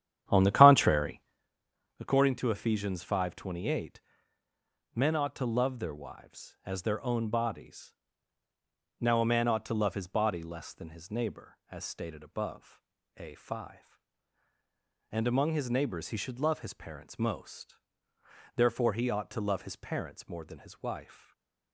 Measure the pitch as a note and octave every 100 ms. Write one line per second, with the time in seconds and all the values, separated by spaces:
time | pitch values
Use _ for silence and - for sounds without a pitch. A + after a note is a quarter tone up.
0 | _ _ _ G2 F#2+ - C#3+ C#3 - D2+
1 | D2 - _ _ _ _ _ _ _ _
2 | - C3+ C#3 B2 B2 G#2 A#2 G#2 G2+ F2+
3 | - G2 F2+ - F#2+ F2 G#2+ C#3+ D#2 -
4 | _ _ _ _ _ _ _ _ _ A#2+
5 | C#3+ D#3+ C#3+ - B2 A#2 C3 B2+ F2 D2
6 | C2+ - - - - _ - F#2 G#2+ G#2
7 | B2+ A#2+ A2 A#2 A#2 E2 C2 - - _
8 | _ _ _ _ _ _ _ _ _ _
9 | A#2 A#2 A2+ A#2 A#2+ A2 - A2+ G#2 G2+
10 | F#2 A2+ G#2+ F2+ E2 E2 - - E2 E2
11 | - A2+ A2+ - - _ _ F2+ - -
12 | E2+ D#2 D2+ - G2+ - - - _ _
13 | _ - E2 D2 - A2+ - - _ _
14 | _ _ _ _ _ _ _ _ _ _
15 | _ A2 A2+ B2+ D3+ D#3 B2+ B2 C#3 F2
16 | - - - B2 D3+ D#3 - - - D2+
17 | - - A2+ D#2 - - - - _ _
18 | _ _ - - - - A#2+ - A#2 G2+
19 | A#2+ G#2 G2+ A2 G#2 F#2+ - - - D3+
20 | D#2 - - E2+ D#2 D#2 - - B2 F2
21 | C#2+ - - _ _ _ _